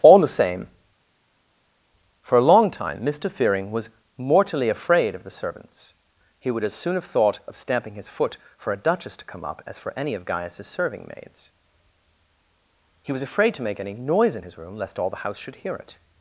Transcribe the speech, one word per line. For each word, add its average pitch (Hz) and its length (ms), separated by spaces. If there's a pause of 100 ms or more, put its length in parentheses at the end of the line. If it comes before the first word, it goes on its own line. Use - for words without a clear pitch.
All 175 160
the 160 80
same, 90 400 (1500)
for - 160
a 123 80
long 202 240
time 80 340
Mister 143 240
Fearing 98 440
was 110 180 (300)
mortally 143 500
afraid 113 460
of 90 80
the 95 80
servants. - 640 (440)
He 127 120
would 113 120
as 104 120
soon - 180
have 185 120
thought 110 420
of - 100
stamping 117 380
his 101 140
foot - 280 (220)
for - 120
a 101 120
duchess 175 340
to - 80
come 87 180
up 76 220
as - 140
for - 200
any 143 140
of 92 140
Gaius's 87 400
serving - 480
maids. - 340 (1500)
He - 120
was 131 100
afraid 208 320
to 131 80
make 104 160
any 98 140
noise 151 420
in 95 80
his 87 160
room 85 180
lest 101 220
all 95 140
the - 120
house 101 140
should - 200
hear 180 180
it. - 240 (220)